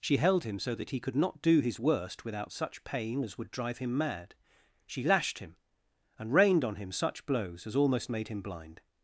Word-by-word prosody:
She 140 - +3
held 185 +3 +4
him 105 -3 -5
so 120 +4 -3
that - - -8
he 130 - -3
could 125 - -6
not 180 +7 0
do 165 -1 +7
his 120 -5 -3
worst 120 - 0
without 105 -2 -6
such - - -6
pain 115 +5 -3
as 110 -6 -7
would 115 - -9
drive 120 0 -4
him 125 +1 -2
mad; 95 - -3 0.5
she - - -6
lashed - - +3
him, - - -14 0.6
and 110 +2 -7
rained 185 -3 +7
on 105 -4 -2
him 100 -2 -9
such 160 - -3
blows 105 - -3
as 110 - -7
almost 135 -3 +3
made 110 -3 -4
him 105 -2 -6
blind. 85 -5 -11
120 Hz, 220 wpm, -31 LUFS, 105-140 Hz, 0.6 s, do